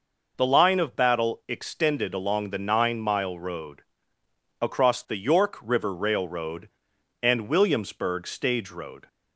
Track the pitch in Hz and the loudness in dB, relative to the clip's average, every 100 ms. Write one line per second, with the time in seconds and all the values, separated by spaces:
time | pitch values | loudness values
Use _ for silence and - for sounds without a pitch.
0 | _ _ _ - 131 139 180 190 147 - | _ _ _ -2 4 6 6 4 0 2
1 | 127 117 117 - - 117 - - 156 143 | 2 4 0 -2 -8 -10 -10 -2 0 0
2 | 101 95 95 107 101 98 101 110 117 117 | -2 -2 0 -2 -2 -6 0 2 2 0
3 | 110 101 95 90 90 87 78 69 _ _ | -2 0 -2 -6 -6 -6 -10 -16 _ _
4 | _ _ _ _ _ _ - - 127 120 | _ _ _ _ _ _ -6 2 2 2
5 | - 107 107 175 202 - 110 117 101 90 | -6 -6 2 2 2 -4 -2 0 0 -2
6 | 104 104 90 85 80 85 - _ _ _ | 0 0 -2 -6 -6 -8 -14 _ _ _
7 | _ _ 120 123 107 165 202 127 98 - | _ _ 0 0 0 2 2 2 -2 -6
8 | 95 90 87 - 131 123 95 87 71 67 | -4 -4 -8 -6 -2 -2 -6 -12 -12 -14
9 | - _ _ | -20 _ _